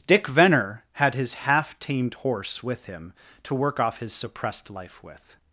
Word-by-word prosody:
Dick 190 -1 +6
Venner 135 - +5
had 140 -1 +3
his 125 -2 -3
half 155 +2 +2
tamed 130 -5 -3
horse 130 -4 -4
with 125 0 -6
him 90 -2 -14 0.3
to - - -5
work 140 +2 -1
off 115 0 0
his 115 -3 -8
suppressed - - -6
life - - -15
with. - - -22
130 Hz, 175 wpm, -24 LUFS, 115-145 Hz, 0.3 s, Dick